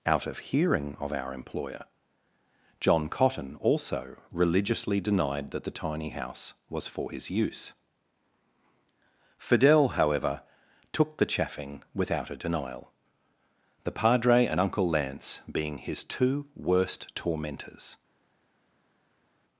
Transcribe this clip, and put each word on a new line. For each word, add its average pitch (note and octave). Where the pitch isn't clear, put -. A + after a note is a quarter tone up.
Out D#2
of C#2
hearing A2
of D2
our C2
employer, C2+
John E2
Cotton D#2
also C#2+
religiously G2
denied D2
that D#2
the -
tiny D#2
house C2
was D#2+
for -
his C#2+
use. -
Fidel, C3+
however, D2
took -
the -
chaffing C#2+
without E2
a C#2+
denial, C#2
the -
padre A#2+
and D#2+
Uncle F#2
Lance C#2+
being D2+
his -
two C#3
worst F2+
tormentors. -